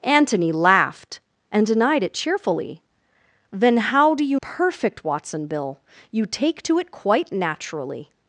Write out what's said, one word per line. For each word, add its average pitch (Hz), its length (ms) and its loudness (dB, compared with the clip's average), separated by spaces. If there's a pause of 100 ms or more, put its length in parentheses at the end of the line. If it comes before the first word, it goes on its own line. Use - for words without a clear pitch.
Antony 247 480 2
laughed 170 680 2 (320)
and 208 160 2
denied 226 340 2
it 185 120 -4
cheerfully. 185 680 -4 (680)
"Then 233 260 2
how 269 380 2
do 294 100 0
you 269 160 0
perfect - 640 -4
Watson, 151 420 -4
Bill. 143 320 -6 (320)
You 220 140 -2
take - 380 -2
to 330 140 0
it 349 140 -4
quite 226 400 -2
naturally. 151 800 -6 (180)